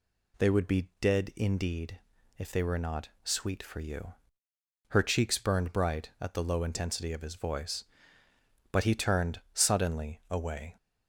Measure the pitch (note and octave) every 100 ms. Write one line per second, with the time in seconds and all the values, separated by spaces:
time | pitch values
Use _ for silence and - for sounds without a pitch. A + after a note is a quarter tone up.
0 | _ _ _ - G2+ G2+ F2+ F#2+ F2+ _
1 | G2+ G2 F#2+ - G#2+ F#2+ F#2 E2 E2 F#2
2 | _ _ _ - F#2 F#2 F2 F2 E2 D#2
3 | - _ - - G2+ F#2 - E2 D#2 C#2+
4 | E2+ - _ _ _ _ _ _ _ G#2
5 | - - A2+ - - F#2+ F2 G2 F2 D#2
6 | - _ F2 - E2+ E2+ E2+ E2+ E2+ -
7 | E2+ D#2+ D#2 - E2+ D2 D#2+ - - _
8 | - - _ _ _ _ _ F#2+ A2 A2
9 | - F#2 E2+ - _ - - G2+ F2+ D#2+
10 | D2+ D#2 _ F2+ E2 D2 D2+ - _ _